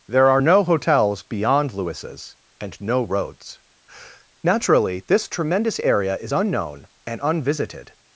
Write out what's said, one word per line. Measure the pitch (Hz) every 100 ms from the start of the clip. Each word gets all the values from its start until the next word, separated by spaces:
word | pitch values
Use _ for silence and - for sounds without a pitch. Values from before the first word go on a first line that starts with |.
| -
There | 127 135
are | 135
no | 139 196
hotels | 180 160 - 143 104 101
beyond | - 107 107 139 143
Lewis's, | 98 87 78 65 69 - - _ _
and | 101 -
no | 101 127
roads. | 107 98 73 - - - _ _ _ - - - _ _
Naturally, | 165 226 208 143 104 92 -
this | 214 -
tremendous | - 156 185 226 -
area | 135 107 95 98
is | 113
unknown | 143 214 127 80 71 76 _ -
and | 117
unvisited. | 147 165 127 156 104 73 62 _ _